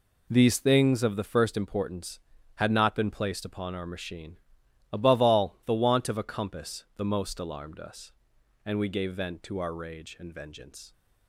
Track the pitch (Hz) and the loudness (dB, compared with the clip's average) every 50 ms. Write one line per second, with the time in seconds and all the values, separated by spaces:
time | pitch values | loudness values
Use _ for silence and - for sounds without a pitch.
0 | _ _ _ _ _ _ 117 123 123 120 - - _ 135 135 135 135 135 131 113 | _ _ _ _ _ _ 6 8 8 8 6 4 _ 4 6 6 6 4 4 4
1 | 123 113 101 101 101 - - 117 117 107 - 107 101 - - 101 92 69 90 87 | 2 0 0 -2 -6 2 2 2 2 4 0 -4 -6 -2 -2 -4 -4 -4 -6 -10
2 | - - - - _ _ - - _ - - - 107 110 110 110 110 107 - - | -12 -14 -16 -16 _ _ -20 -20 _ -20 -4 -2 0 2 4 4 4 2 2 0
3 | 107 104 - - 107 98 92 - - 95 - - 92 90 92 90 87 87 87 90 | -2 -2 -2 -4 -4 -4 -4 -6 -10 -12 -10 -8 -8 -6 -6 -8 -8 -10 -10 -10
4 | - - - 82 80 78 90 - _ _ - _ _ _ _ _ _ _ - 104 | -12 -12 -12 -12 -14 -16 -18 -20 _ _ -20 _ _ _ _ _ _ _ -6 2
5 | 110 131 131 117 123 117 113 107 98 90 - _ _ - 117 110 120 120 123 127 | 4 4 6 6 6 6 6 6 4 0 -6 _ _ -2 0 2 4 2 2 2
6 | - - 107 107 104 - - - 107 95 - 80 78 - - - - _ _ - | 0 -2 -4 -4 -6 -6 -6 -6 -6 -6 -6 -12 -12 -12 -14 -14 -16 _ _ -6
7 | 104 101 104 101 95 - - - 104 82 76 71 73 78 80 85 82 80 - - | -2 -2 0 -2 -2 -4 -8 -8 -8 -8 -8 -10 -12 -14 -14 -14 -16 -16 -16 -18
8 | - - _ _ _ _ _ _ _ _ _ _ _ 107 104 104 104 101 87 101 | -20 -20 _ _ _ _ _ _ _ _ _ _ _ -4 -2 -2 -2 -2 -2 -2
9 | 95 92 92 98 92 90 87 80 - - 101 92 87 85 82 82 82 82 80 80 | -4 -4 -4 -4 -6 -6 -6 -12 -12 -8 -6 -4 -4 -4 -6 -6 -10 -10 -12 -14
10 | 78 - - - 92 85 78 78 76 76 73 65 62 71 - - - - _ _ | -14 -16 -16 -14 -16 -14 -12 -12 -14 -14 -14 -18 -20 -18 -20 -20 -20 -20 _ _
11 | _ _ _ _ _ | _ _ _ _ _